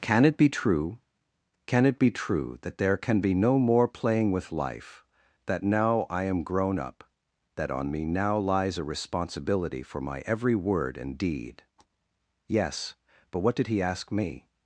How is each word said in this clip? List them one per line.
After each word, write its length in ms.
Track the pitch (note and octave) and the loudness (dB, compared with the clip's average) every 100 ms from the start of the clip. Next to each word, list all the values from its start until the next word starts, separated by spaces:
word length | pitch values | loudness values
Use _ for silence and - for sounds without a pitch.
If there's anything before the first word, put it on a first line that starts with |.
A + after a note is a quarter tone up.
Can 240 | - A2 | 4 6
it 100 | D3 | 6
be 140 | D3+ D3 | 6 2
true? 480 | - A#2 D#2+ E2 A#2 _ _ _ _ _ _ - | 4 0 2 0 -8 _ _ _ _ _ _ 0
Can 180 | B2 | 4
it 140 | C3+ B2+ | 4 4
be 100 | B2 | 2
true 480 | - - F2 B1 B1+ | 2 -2 -2 -2 -8
that 180 | F2 - | -12 -2
there 180 | G2 G2 | 0 0
can 240 | - G#2+ | 0 2
be 140 | G2 | 4
no 240 | F2+ A2+ C3+ | 4 4 4
more 280 | A#2+ A#2 A#2+ | 4 4 2
playing 440 | - A#2 A2+ G#2+ | 0 0 2 2
with 200 | F#2 - | 0 -2
life, 520 | D#2+ C2+ A#1 - - _ _ _ _ | -6 -4 -8 -16 -20 _ _ _ _
that 180 | - F2+ | -6 -2
now 440 | G2 G#2+ A2+ A2+ - | 2 2 2 0 -2
I 140 | F2+ | -4
am 200 | F#2+ F#2 | 0 -2
grown 360 | D2+ F#2 F#2+ F#2+ | -2 -2 0 -2
up, 240 | B1+ _ - _ _ _ _ | -6 _ -20 _ _ _ _
that 160 | - D2 | -8 -4
on 200 | C2 C#2 | -4 -4
me 120 | D2+ | -4
now 340 | D#2+ F2+ G2+ G#2+ | -2 0 0 0
lies 420 | G2 F#2+ F#2+ F2 | 0 0 0 -4
a 40 | |
responsibility 1000 | D2 D2 - F#2 E2+ - D2 G2 E2 B1+ | -6 -8 -6 -4 -4 -6 -2 -2 -2 -8
for 180 | C2 D2+ | -10 -8
my 220 | C2+ C#2 | -8 -8
every 300 | - A2+ B2 | -6 -2 0
word 420 | A2 F2+ F2+ C2 C2 | 0 0 0 -2 -6
and 220 | C2 C2+ | -10 -4
deed? 440 | F#2 C#2+ A#1 - _ _ _ _ _ _ _ _ _ | -4 -4 -8 -16 _ _ _ _ _ _ _ _ _
Yes, 480 | G#2+ E2 - - - _ _ _ | -2 -2 -6 -12 -16 _ _ _
but 100 | F2+ | -2
what 160 | G2+ | 0
did 120 | A#2+ A2 | 0 -2
he 140 | G#2 | 0
ask 300 | F2+ F2+ - | -2 -4 -6
me?" 360 | G2+ F2 C2 _ _ | -4 -4 -8 _ _